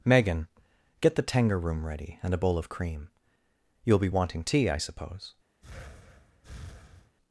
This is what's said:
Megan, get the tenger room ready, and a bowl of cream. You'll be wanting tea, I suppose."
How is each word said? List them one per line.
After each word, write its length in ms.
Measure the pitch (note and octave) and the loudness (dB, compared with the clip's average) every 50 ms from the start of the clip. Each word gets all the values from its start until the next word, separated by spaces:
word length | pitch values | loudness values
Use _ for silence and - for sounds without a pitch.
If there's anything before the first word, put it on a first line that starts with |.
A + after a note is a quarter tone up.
| _ | _
Megan, 440 | A#2+ B2+ B2+ A2 G2 E2 D#2+ D#2+ - _ - _ _ _ _ _ _ _ _ | 6 6 6 6 4 -2 -2 -4 -8 _ -20 _ _ _ _ _ _ _ _
get 140 | - D#3+ D#3+ | 2 4 4
the 80 | - | 4
tenger 380 | C3+ - - B2+ A#2 A2 G2 F2+ | -2 2 2 4 4 4 2 0
room 260 | E2+ E2+ D#2+ D#2+ D#2 | 0 -2 -2 -2 -4
ready, 320 | D#2+ D#2 - D2+ - - - - | -6 -6 -8 -10 -12 -12 -6 -2
and 100 | F#2 F2+ | -2 0
a 40 | |
bowl 200 | E2+ F#2 F#2 F2 | 2 2 2 2
of 120 | E2 D2+ - | 0 -2 -6
cream. 400 | - - F2+ E2+ D#2+ D2+ D2+ - _ _ _ _ _ _ _ _ _ _ _ _ _ _ - | -8 -6 -6 -6 -6 -10 -12 -16 _ _ _ _ _ _ _ _ _ _ _ _ _ _ 2
You'll 140 | A#2+ G#2+ F#2+ | 4 4 4
be 100 | G2 | 4
wanting 360 | F#2 F#2+ F#2 F2+ E2 - E2 E2 | 2 0 0 -2 0 -4 -6 -4
tea, 260 | - - D3 B2+ F#2 | 0 0 2 2 2
I 80 | D2 | 0
suppose." 560 | - - - - - D#2 - F#2 F#2 - - _ _ _ _ _ _ - - - - - - - - - - - - _ _ _ _ _ - - - - - - - - - - - _ _ _ _ _ _ | -2 -4 -8 -10 -12 -12 -12 -12 -14 -16 -20 _ _ _ _ _ _ -20 -18 -16 -16 -16 -16 -18 -20 -20 -20 -20 -20 _ _ _ _ _ -18 -16 -14 -14 -16 -16 -18 -20 -20 -20 -20 _ _ _ _ _ _